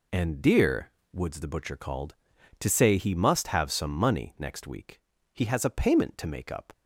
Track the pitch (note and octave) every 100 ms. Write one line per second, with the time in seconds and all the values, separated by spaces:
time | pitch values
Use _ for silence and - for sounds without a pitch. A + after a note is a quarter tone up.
0 | _ F#2 E2+ C#2+ C3+ A#3 E2 A#1+ - _
1 | _ F2+ E2+ D2+ D2+ D#2+ - C#2 - C2
2 | D2+ - _ _ - _ G#2+ - A2+ G2
3 | G2+ E2+ A2 F3 - F2+ D2+ - D2+ D2
4 | B2 F2 A1+ - C#2+ - C#2+ B1+ - -
5 | _ _ _ - A2+ B2+ B2+ - A#3 E4
6 | G2 - E2 C2+ - - - -